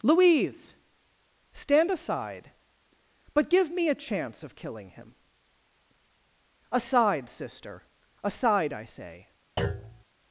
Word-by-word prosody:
Louise! 340 0 +5 0.8
stand 310 +5 +3
aside, 370 -5 -5 0.8
but 300 0 +3
give 365 -2 +5
me 340 -2 0
a 280 - +2
chance 290 0 -5
of - - -14
killing - - -11
him! - - -21 1.6
Aside, 230 - +2
sister! - - -12 0.4
Aside, 205 - +1
I 110 -3 -10
say!" 90 -5 -16
275 Hz, 95 wpm, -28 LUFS, 200-330 Hz, 1.6 s, Louise